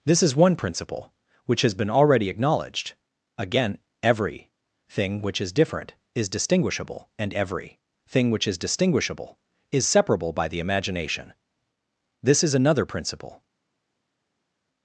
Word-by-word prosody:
This 165 +4 +5
is 155 -8 +3
one 175 +3 +7
principle, 95 - -7 0.3
which 120 -1 +2
has 120 -8 +2
been 105 +1 -2
already 135 -5 +5
acknowledged. 135 +11 -2 0.4
Again, - - -1 0.2
every - - 0 0.4
thing, 100 0 -3
which 100 -1 -3
is 95 -3 -5
different, 160 0 0 0.2
is 115 -3 -1
distinguishable, 180 - -1
and - - -5
every - - -5 0.3
thing 125 -2 +2
which 110 -1 0
is 100 -5 -2
distinguishable, 180 - -1 0.3
is 135 -3 +2
separable 145 - +3
by 80 0 -2
the 85 +1 -6
imagination. 90 -3 -3 0.9
This 140 +7 +5
is 155 -5 +2
another 140 +4 +4
principle. - - -8
120 Hz, 130 wpm, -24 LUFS, 100-150 Hz, 0.9 s, one